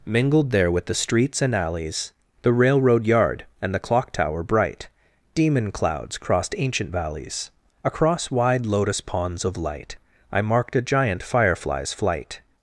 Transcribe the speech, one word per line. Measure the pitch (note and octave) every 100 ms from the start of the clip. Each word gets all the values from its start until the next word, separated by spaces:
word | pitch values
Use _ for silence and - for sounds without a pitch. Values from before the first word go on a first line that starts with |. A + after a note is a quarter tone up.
Mingled | - A2+ C3+ D#3 C#3+
there | G#2+ F2
with | F2 -
the |
streets | F2 - A#2 C#3 -
and | C3+
alleys, | A2 E2 E2+ D#2+ - - _ _ _
The | B2
railroad | A#2+ B2+ C#3 C3 A#2
yard | G#2+ A2+ F2 B1 - _
and | F#2+
the | F#2+
clock | - A#2+ -
tower | - D2+ D#2+
bright, | E2+ A2 F2 - - _ _ _ _
Demon | - D#3+ C#3 G#2
clouds | - F2+ D2+ A1 -
crossed | - F#2 - -
ancient | C3+ - F2
valleys; | F2+ D#2 D2+ C2 - - _ _ _
Across | C#3 - D#3+ E3+ -
wide | B2 B2 B2+
lotus | A2+ G#2 G2+ -
ponds | - F#2 F2+ F2+
of | F#2+ F2+
light | D#2 D2 - - _ _ _
I | G2
marked | G#2+ A#2 A#2+ C3+
a |
giant | B2 C3+ B2+ F2+
firefly's | - B2 G#2 E2 D2 C#2 C#2
flight. | - G2 D#2+ - - _ _